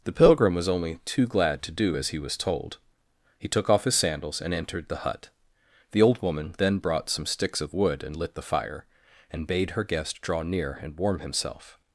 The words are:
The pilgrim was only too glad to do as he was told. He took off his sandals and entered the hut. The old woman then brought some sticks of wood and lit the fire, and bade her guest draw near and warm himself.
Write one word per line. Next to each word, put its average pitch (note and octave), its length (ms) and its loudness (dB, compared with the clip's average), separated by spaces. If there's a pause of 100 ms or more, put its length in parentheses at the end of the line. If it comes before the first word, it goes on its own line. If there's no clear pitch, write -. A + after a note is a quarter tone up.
The - 80 -4
pilgrim C3 440 8
was F2 120 0
only E2+ 380 -2
too B2 220 2
glad E2 360 2
to - 80 -10
do E2+ 260 0
as C2+ 140 -2
he D#2 100 -6
was C#2 180 -6
told. - 400 -4 (600)
He - 100 -10
took - 220 0
off G#2 140 6
his B2 120 0
sandals D2+ 460 -2
and F2 120 -4
entered E2 340 -6
the E2 100 -6
hut. - 320 -6 (640)
The G#2 100 4
old A#2 200 6
woman D#2 360 -4
then G2 200 2
brought E2 320 0
some D2 160 -4
sticks - 340 -4
of D2+ 140 -6
wood E2+ 300 0
and D2+ 120 -8
lit E2 200 -6
the D2 80 -10
fire, - 440 -4 (460)
and D#2+ 160 -6
bade F#2 240 0
her G#2+ 120 -2
guest - 380 -4
draw E2 200 -2
near E2 400 -4
and D2+ 160 -10
warm F#2+ 220 0
himself. - 580 -8 (160)